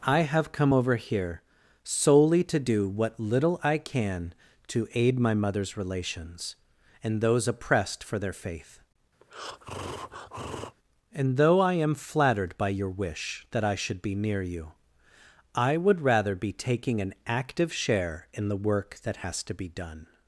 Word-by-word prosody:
I 150 +5 +4
have 155 -1 +1
come 145 -2 +3
over 130 -1 +4
here 90 -7 -4 0.4
solely 155 +4 +6
to 170 -2 0
do 115 -7 +1
what 110 +3 -3
little 130 +11 +1
I 150 0 +3
can 100 - -4 0.4
to 115 -3 -2
aid 125 +1 +3
my 115 -2 +3
mother's 100 -2 -1
relations, 90 -3 -6 0.5
and 110 -1 -2
those 115 +1 +3
oppressed 120 - 0
for - - -5
their - - -4
faith; 60 +1 -12 2.3
and 130 -2 0
though 155 +6 +7
I 185 -1 +4
am 155 -3 +2
flattered 130 - +1
by 100 - 0
your 100 0 -3
wish 95 -4 -6
that 115 -3 -1
I 100 -1 +1
should 95 0 -4
be 100 -1 -4
near 100 -1 -2
you, 85 -4 -9 0.8
I 125 +5 +3
would 185 +3 +4
rather 110 -8 +3
be 100 +1 -5
taking 120 +1 -2
an 95 0 -5
active 140 +8 -1
share 85 -4 -1
in 105 -4 -5
the 100 -1 -2
work 100 0 -2
that - - -6
has - - -4
to - - -8
be 90 -2 -9
done." 80 -2 -12
110 Hz, 155 wpm, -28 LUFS, 95-135 Hz, 2.3 s, though